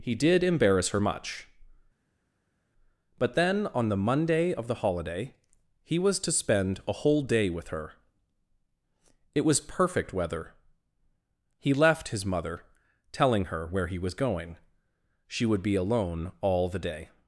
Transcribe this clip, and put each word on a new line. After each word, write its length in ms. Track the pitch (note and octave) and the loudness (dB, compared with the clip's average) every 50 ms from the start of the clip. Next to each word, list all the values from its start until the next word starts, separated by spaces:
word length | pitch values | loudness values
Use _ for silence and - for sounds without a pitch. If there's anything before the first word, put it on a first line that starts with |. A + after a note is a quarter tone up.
He 140 | - B2 A#2 | -4 -4 -2
did 280 | A#2 C#3 D#3+ F3+ F3+ F3+ | 2 4 4 4 4 4
embarrass 460 | F#3 F3 C#3+ A#2 G2 F#2+ F#2 F2 - | 2 2 4 6 6 6 4 2 0
her 100 | - | 0
much; 520 | G2+ G2+ G2 - - - - - - - - _ - - - - - _ _ _ _ _ _ _ _ _ _ _ _ _ _ _ _ _ _ _ _ _ _ _ _ _ _ _ - | 0 0 0 -2 -4 -8 -10 -12 -12 -14 -20 _ -20 -20 -20 -20 -20 _ _ _ _ _ _ _ _ _ _ _ _ _ _ _ _ _ _ _ _ _ _ _ _ _ _ _ -2
but 160 | B2+ A#2+ - | -2 0 2
then 320 | D#3+ F3 F3+ G3 G#3 G#3 - | 0 2 2 0 0 -2 -2
on 220 | - B2+ A#2 A2 | -2 0 0 2
the 80 | G2+ G2 | 2 2
Monday 560 | G2 A2+ C3 D3 E3 E3 D#3+ D#3+ E3+ F3+ F3 | 2 2 2 2 2 2 2 2 2 0 -2
of 120 | - - | -4 -4
the 100 | A#2 A#2 | -4 -4
holiday 580 | - - G2 F2+ F2 E2 E2 E2+ F#2 A#2+ C3+ - _ _ _ _ _ _ _ _ _ _ | 0 0 0 0 0 -4 -6 -6 -6 -8 -8 -12 _ _ _ _ _ _ _ _ _ _
he 140 | - D#3 E3+ | -4 -2 0
was 200 | F3+ G3+ F#3 - | 2 0 0 0
to 120 | - - | -2 -2
spend 480 | D#3+ - - - A2+ G2+ F#2+ F#2+ F#2+ - - - | -2 -2 2 2 2 2 4 0 -2 -2 -4 -6
a 40 | |
whole 280 | G2+ - - D3+ D3+ D3+ | -6 0 2 2 2 2
day 300 | C#3 A#2+ A#2+ A2+ G#2+ F#2 | 2 2 2 2 2 0
with 180 | E2+ E2+ D#2+ - | -2 -4 -8 -8
her. 260 | - D#2+ D#2 - - _ _ _ _ _ _ _ _ _ _ _ _ _ _ _ _ _ _ _ _ _ _ _ _ _ _ _ _ | -8 -8 -8 -10 -16 _ _ _ _ _ _ _ _ _ _ _ _ _ _ _ _ _ _ _ _ _ _ _ _ _ _ _ _
It 80 | D3 | 0
was 180 | - D#3 C#3+ - | 2 2 2 2
perfect 520 | - - - - F#3 F3 - G2+ E2 - | -2 -6 -2 0 0 0 0 -4 -4 -2
weather. 420 | - F#2 F2 E2 E2+ D#2+ D#2+ - _ _ _ _ _ _ _ _ _ _ _ _ _ _ _ _ _ _ _ _ _ _ | -4 -4 -2 -2 -4 -8 -8 -12 _ _ _ _ _ _ _ _ _ _ _ _ _ _ _ _ _ _ _ _ _ _
He 160 | - C#3 C#3 | 0 0 2
left 340 | C3+ D#3 D#3+ D#3 - - - | 6 6 4 4 2 -4 -8
his 160 | A#2 G#2 G2 | -8 -4 -4
mother, 400 | G2 F#2 E2+ E2 E2 E2+ - - _ _ _ _ _ _ _ _ _ | -2 -2 -2 -4 -6 -10 -10 -14 _ _ _ _ _ _ _ _ _
telling 340 | - - D3 C3 A#2 G2+ F#2 | -2 0 2 2 4 2 0
her 200 | - D#2+ D#2+ E2 | -2 -6 -8 -6
where 220 | D#2+ F2+ F#2+ F2+ E2 | -4 -2 -2 -2 -2
he 100 | F#2+ F2 | -4 -4
was 160 | F2+ F#2 F2 | -6 -6 -4
going. 420 | - C3+ B2+ G2 E2+ E2+ E2+ F2 - _ _ _ _ _ _ _ _ _ _ _ _ _ | -2 -2 -2 -2 -4 -6 -10 -16 -20 _ _ _ _ _ _ _ _ _ _ _ _ _
She 180 | _ - - B2 | _ -4 -2 2
would 160 | A2 G#2+ G2 | 2 2 2
be 140 | F2+ G#2 G2 | 2 0 0
alone 560 | F#2+ F2+ G2 A#2+ A#2+ G2 F2 E2+ E2 E2 F#2 - _ | 2 2 2 0 0 0 -2 -4 -4 -6 -8 -8 _
all 280 | - G2 F#2 F2+ F2+ F2 | 0 0 2 2 0 0
the 100 | F2 F#2 | -2 -6
day. 300 | E2 F2 D#2 D#2 D#2 - _ _ _ | -6 -6 -8 -8 -12 -16 _ _ _